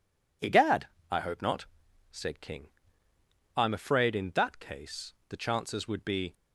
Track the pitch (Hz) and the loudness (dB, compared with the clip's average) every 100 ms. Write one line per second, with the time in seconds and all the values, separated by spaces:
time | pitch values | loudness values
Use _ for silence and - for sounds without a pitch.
0 | _ _ _ _ 107 233 311 - - _ | _ _ _ _ 4 6 6 2 0 _
1 | _ 87 87 87 101 - - - _ _ | _ -4 -2 -2 -2 -2 -8 -20 _ _
2 | _ - 82 76 - 73 - _ _ _ | _ -8 -8 -8 -12 -12 -14 _ _ _
3 | _ _ _ _ _ - 113 104 - 135 | _ _ _ _ _ 0 0 0 2 4
4 | 120 107 95 123 233 - - 71 76 - | 4 2 -2 0 0 -4 -12 -12 -10 -12
5 | - _ _ 101 - 117 110 107 - 101 | -14 _ _ -8 -2 -2 -2 -6 -4 -6
6 | 104 95 90 _ _ | -2 -2 -4 _ _